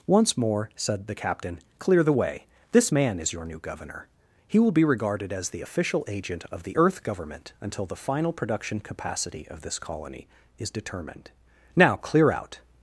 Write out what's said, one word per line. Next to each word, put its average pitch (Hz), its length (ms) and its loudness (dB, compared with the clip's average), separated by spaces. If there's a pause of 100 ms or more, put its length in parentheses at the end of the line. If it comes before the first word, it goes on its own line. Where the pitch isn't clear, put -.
"Once 214 300 4
more," 107 380 0
said 101 320 -4
the 107 100 -6
captain, 92 440 -6 (180)
"clear 180 260 4
the 151 80 6
way. 92 340 0 (260)
This 240 220 6
man 135 280 2
is 80 140 -4
your 82 120 -8
new 80 140 -10
governor. - 500 -12 (380)
He 208 120 4
will 233 120 6
be 160 140 6
regarded 104 480 0
as 92 160 -6
the 82 120 -8
official - 460 -2
agent 95 440 -6
of 85 120 -10
the 92 140 -8
Earth 180 260 2
Government 92 580 -8
until 101 260 -6
the - 100 -8
final 156 360 -2
production 110 480 -6
capacity - 680 -8
of 78 140 -14
this 82 160 -8
colony 73 500 -10 (300)
is 110 120 -8
determined. - 600 -10 (460)
Now 147 200 6
clear 151 340 4
out." - 300 -8 (220)